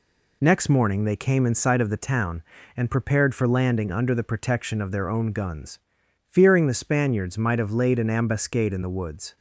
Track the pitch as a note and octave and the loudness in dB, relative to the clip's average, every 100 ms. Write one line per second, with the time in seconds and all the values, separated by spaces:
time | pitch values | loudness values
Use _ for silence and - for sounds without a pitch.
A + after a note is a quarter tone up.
0 | _ _ _ _ D3 F#3 - C3+ A2 G2 | _ _ _ _ 2 2 4 2 4 0
1 | G#2+ G#2 - C3+ B2 A#2 C3 B2 G#2+ G#2 | -2 -2 0 2 2 0 0 2 0 -2
2 | - C3 F2+ E2 - - - - B2 C3 | -4 -2 -2 -6 -12 -20 -14 -6 -2 -2
3 | - C#3+ C#3 - B2+ B2+ B2+ A#2 G#2 F2+ | 0 2 2 2 0 2 2 0 -2 -2
4 | B2 A#2 A2 A2 - A#2+ - A2 G2 G2+ | -2 -2 -2 -6 -2 -4 -2 -4 -4 -4
5 | F2+ A2+ A2+ G#2+ F#2+ D#2 C#2 - _ _ | -2 -2 -2 -4 -6 -8 -12 -18 _ _
6 | _ _ _ F3 F#3+ F#3 D3+ A#2 - D3 | _ _ _ 4 6 6 4 0 -2 0
7 | C#3 A2 F#2 G#2 A2+ A#2+ G#2 A2+ B2+ B2 | 0 0 -2 -2 0 0 0 0 2 2
8 | A2 A2+ A#2 A2 - A#2+ G#2+ F#2 F#2 F#2 | 0 0 0 -2 -2 -2 0 -2 -4 -4
9 | E2+ D2+ - _ | -6 -8 -14 _